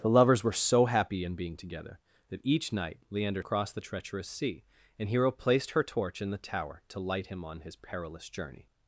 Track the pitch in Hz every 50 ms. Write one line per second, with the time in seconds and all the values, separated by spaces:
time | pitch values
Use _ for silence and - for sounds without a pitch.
0 | - 110 113 123 127 123 131 110 - 117 101 - - - 127 120 123 117 120 110
1 | 98 - 101 92 87 87 90 85 90 85 85 - - 87 85 80 78 - - -
2 | _ _ _ _ _ _ 95 - - 135 147 160 - - 117 101 87 80 - -
3 | _ _ 101 104 104 104 98 95 92 - 107 104 104 - - 104 - - - 92
4 | - - - 98 95 - - - 151 127 90 110 _ _ _ _ _ _ _ -
5 | 110 101 117 123 127 131 127 - - 127 123 135 - - - 156 - - - 117
6 | 101 90 - - 104 98 101 101 - - - 92 80 73 73 - _ _ - 101
7 | 92 92 95 98 95 - 98 92 85 78 80 82 - - - _ - - - 90
8 | 85 80 80 80 - - - - 82 71 58 - - _ _ _ _